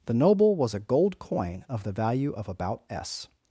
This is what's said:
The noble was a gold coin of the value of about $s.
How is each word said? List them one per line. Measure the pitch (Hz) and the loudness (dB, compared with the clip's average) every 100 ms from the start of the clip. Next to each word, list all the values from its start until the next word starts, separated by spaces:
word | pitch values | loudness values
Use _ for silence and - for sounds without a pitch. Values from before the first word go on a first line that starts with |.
The | - | 0
noble | 117 165 202 214 | 4 4 6 4
was | 185 120 | 4 0
a | 101 | -2
gold | 104 131 196 180 | 0 2 2 0
coin | - 190 92 90 - | -6 -4 -4 -8 -8
of | 120 | -6
the | 104 | -6
value | 98 110 127 139 | -2 0 0 -2
of | 104 104 | -4 -8
about | 92 90 113 _ | -4 -4 -4 _
$s. | 95 - - - _ _ | -10 -8 -12 -14 _ _